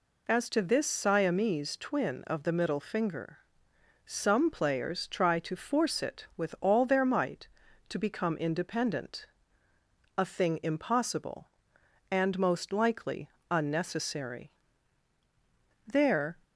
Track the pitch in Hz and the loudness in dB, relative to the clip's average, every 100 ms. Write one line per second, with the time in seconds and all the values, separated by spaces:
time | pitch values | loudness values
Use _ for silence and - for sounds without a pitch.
0 | _ _ - 233 233 226 170 254 302 - | _ _ 0 0 2 -2 2 2 2 -2
1 | 208 202 185 180 226 156 143 - - 294 | 2 4 4 2 0 0 -4 -8 -4 -2
2 | 196 127 - 156 160 170 170 147 - 220 | -2 -4 -4 -4 -2 0 0 0 -2 -2
3 | 220 156 - - _ _ _ _ _ _ | -2 -4 -10 -16 _ _ _ _ _ _
4 | - - 208 220 330 - 147 131 123 175 | -12 -2 2 4 4 2 0 0 -2 -6
5 | - - 180 170 - 180 - 285 330 - | -8 2 4 4 -2 -10 0 2 2 0
6 | - - - - 160 - 190 220 254 269 | -6 -8 -16 -6 -6 0 2 4 4 2
7 | 262 220 131 147 - _ - - _ 180 | 4 2 0 -6 -18 _ -20 -20 _ -4
8 | 208 - 175 160 165 165 175 226 247 147 | -4 -2 -2 0 -2 -2 -2 -2 0 -2
9 | - - - _ _ _ _ _ _ _ | -6 -16 -16 _ _ _ _ _ _ _
10 | _ - 185 - 175 160 165 156 - 240 | _ -4 -4 0 0 0 -2 -4 0 0
11 | 233 151 - - - _ _ _ _ _ | 0 -4 -6 -12 -16 _ _ _ _ _
12 | _ 190 190 185 185 175 - 202 226 226 | _ 0 2 2 2 2 -2 0 0 0
13 | - 135 147 _ _ 175 147 151 185 165 | -6 -8 -10 _ _ 0 0 -2 -4 -6
14 | - 151 127 123 143 _ _ _ _ _ | -6 -6 -8 -10 -16 _ _ _ _ _
15 | _ _ _ _ _ _ _ _ - 277 | _ _ _ _ _ _ _ _ -2 2
16 | 294 160 147 - _ | 4 2 0 -8 _